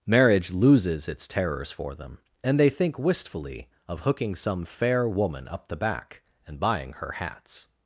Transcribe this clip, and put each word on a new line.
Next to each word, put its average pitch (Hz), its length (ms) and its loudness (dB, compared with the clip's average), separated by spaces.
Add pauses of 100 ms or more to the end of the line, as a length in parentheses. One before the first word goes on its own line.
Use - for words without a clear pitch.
Marriage 107 460 4
loses 90 560 4
its 76 200 -10
terrors 76 440 -4
for 71 220 -8
them, 65 260 -14 (240)
and 139 160 2
they 147 100 8
think 165 280 -2
wistfully 78 720 -4 (180)
of 82 140 -6
hooking 117 340 -2
some 92 300 -4
fair 123 420 0
woman 90 400 -2
up - 200 -10
the - 80 -6
back - 480 -6 (240)
and 73 120 -12
buying 80 340 -2
her - 200 -10
hats. - 540 -10 (180)